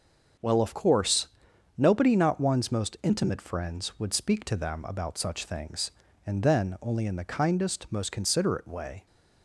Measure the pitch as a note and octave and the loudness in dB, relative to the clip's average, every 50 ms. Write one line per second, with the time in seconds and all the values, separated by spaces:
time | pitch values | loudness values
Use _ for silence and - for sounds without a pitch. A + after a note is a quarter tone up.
0 | _ _ _ _ _ _ _ _ - A2+ A2+ A2+ A2 - - - - F#3+ C#3+ G#2+ | _ _ _ _ _ _ _ _ 0 4 4 4 4 2 -2 0 4 4 4 6
1 | G2 - - - - - _ _ - _ _ _ _ _ _ - B2+ E3 G#3 - | 4 2 0 0 -2 -6 _ _ -20 _ _ _ _ _ _ 4 6 6 6 6
2 | C4+ C4 A#3 G3 E3+ D#3 - - C3+ C3+ C3+ B2+ A#2 - B2 A2+ G#2+ - - - | 4 4 6 6 4 4 2 2 2 2 2 2 2 0 0 0 0 -2 -6 -4
3 | - E3+ G#3+ - - F#2+ G2 - - - - F2 F2 E2+ E2+ F2+ - - - - | 0 0 2 2 2 0 -2 -4 -6 -6 -4 -4 -4 -4 -6 -8 -8 -10 -6 -6
4 | A2+ G2 - - - - G#3+ G#3+ - - A2+ F2 E2+ D#2+ D#2 D#2+ D#2 - F#2 G2 | -4 -2 -2 -2 0 0 -2 -2 0 -4 -4 -2 -2 -4 -4 -6 -6 -6 -6 -4
5 | F2 D#2+ - - - - E2 - - - F#2+ D#2+ D#2 D#2 - - - - _ _ | -6 -6 -6 -6 -6 -6 -6 -8 -8 -8 -8 -8 -8 -10 -8 -8 -8 -8 _ _
6 | _ _ _ _ _ G#2 G2+ G2 G2 D3 D#3 A#2+ G2 F#2 F#2 - - A#2 A#2 A2+ | _ _ _ _ _ -4 -4 2 2 2 2 2 0 -2 -6 -6 -4 -4 -2 -2
7 | A2 G#2 F#2+ F2 F2 - - - D3 E3 F3+ F3+ F#3+ F#3 - - - - A#2 G#2 | -2 -2 -4 -6 -6 -8 -2 0 0 2 2 0 -2 -4 -6 -8 -8 -6 -6 -4
8 | F#2+ - - G#2+ G2 - - E3 F#3 F3+ G2 - - - E2+ F2 D#2 C2+ D2 F#2+ | -4 -6 -6 -4 -4 -2 0 0 0 0 -2 -2 -6 -10 -10 -10 -10 -10 -12 -14
9 | _ _ _ _ _ _ _ _ | _ _ _ _ _ _ _ _